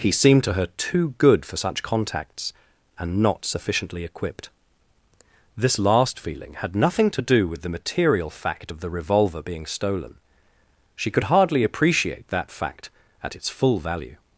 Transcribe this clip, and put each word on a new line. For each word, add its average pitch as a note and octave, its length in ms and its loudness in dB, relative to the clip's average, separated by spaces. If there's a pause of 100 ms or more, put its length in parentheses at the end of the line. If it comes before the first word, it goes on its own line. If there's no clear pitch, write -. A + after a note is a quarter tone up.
He G2+ 100 2
seemed C3+ 340 6
to G#2 80 0
her F#2+ 120 0 (120)
too E3+ 420 -2
good A#2 260 6
for - 120 -10
such - 260 -4
contacts, - 680 -4 (440)
and F2 220 -2
not G#2 260 2
sufficiently F2+ 580 -6
equipped. - 460 -10 (1040)
This A#2+ 220 0
last G#2+ 420 2
feeling D2 360 -12
had F#2 200 -8
nothing F3 360 2
to - 100 -4
do A#2 260 4
with E2 140 -8
the F2+ 80 -6
material F2+ 640 0
fact - 400 -8
of D#2 100 -12
the F2 100 -8
revolver E2+ 540 0
being D#2+ 240 -10
stolen. G2 480 -6 (800)
She - 160 -4
could B2+ 140 2
hardly D3+ 400 4
appreciate - 640 0
that F2+ 200 -4
fact - 420 -10 (340)
at - 100 -10
its - 140 -10
full B2 320 0
value. D#2 340 -8 (220)